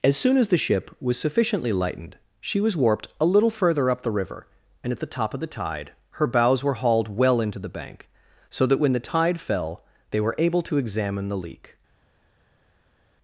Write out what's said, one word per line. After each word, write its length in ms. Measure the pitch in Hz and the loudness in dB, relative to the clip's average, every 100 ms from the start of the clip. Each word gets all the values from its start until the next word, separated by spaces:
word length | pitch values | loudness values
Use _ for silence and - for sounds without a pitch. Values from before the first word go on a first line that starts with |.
As 140 | 139 135 | 2 2
soon 180 | 254 | 2
as 120 | 269 220 | 2 4
the 100 | 170 | 0
ship 380 | - 95 - - | 2 0 -2 -6
was 200 | 127 123 | -2 -2
sufficiently 520 | 151 233 226 180 123 | 0 0 0 0 0
lightened 460 | 95 90 - 82 - _ _ | 0 -2 -4 -12 -16 _ _
she 160 | - 196 | -4 0
was 160 | 214 | 0
warped 340 | 175 120 107 - _ | 2 2 2 -4 _
a 60 | |
little 260 | 170 202 226 | 2 4 2
further 360 | - 175 147 127 | 2 0 2 0
up 100 | 127 | 0
the 80 | 120 | -2
river, 380 | 104 92 - - _ _ _ | -2 -4 -10 -16 _ _ _
and 80 | 123 | -6
at 80 | 123 | -6
the 60 | |
top 300 | 143 - 110 | -6 -4 -4
of 40 | 135 | -4
the 140 | - | -8
tide 380 | - 82 76 73 _ _ | -6 -6 -6 -10 _ _
her 120 | - | -4
bows 380 | 135 120 120 131 | 0 2 4 2
were 100 | 139 | 0
hauled 340 | 117 123 113 107 | 0 2 2 0
well 320 | 101 127 120 | 0 2 2
into 200 | 110 101 | 0 -4
the 100 | 92 | -8
bank, 400 | 80 71 - - _ _ _ _ | -10 -12 -16 -20 _ _ _ _
so 160 | - | -2
that 140 | 123 135 | 2 4
when 140 | 139 | 4
the 140 | 127 - | 0 0
tide 320 | 165 165 170 | 0 0 -2
fell 440 | - 98 80 85 _ _ _ | -4 -4 -4 -8 _ _ _
they 100 | 107 | -2
were 140 | 107 - | -2 0
able 240 | 170 170 | 0 0
to 160 | 165 147 | 0 -2
examine 480 | 120 107 101 98 98 | -2 -2 -2 -2 -4
the 100 | 98 | -4
leak. 400 | 87 - - _ _ _ _ _ _ _ _ _ _ _ _ _ _ _ | -6 -14 -20 _ _ _ _ _ _ _ _ _ _ _ _ _ _ _